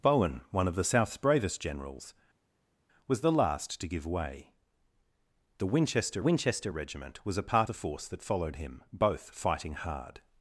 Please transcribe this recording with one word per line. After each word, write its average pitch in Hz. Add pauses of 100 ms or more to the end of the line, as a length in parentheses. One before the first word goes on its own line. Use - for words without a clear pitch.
Bowen, 98
one 92
of 90
the 90
South's -
bravest 139
generals, 69 (920)
was 131
the 165
last 87
to 85
give 80
way. 78 (1040)
The 98
Winchester 120
Winchester 131
regiment 73
was 95
a 101
part 113
the 107
force 76
that -
followed 85
him, 67
both -
fighting 78
hard. 71 (180)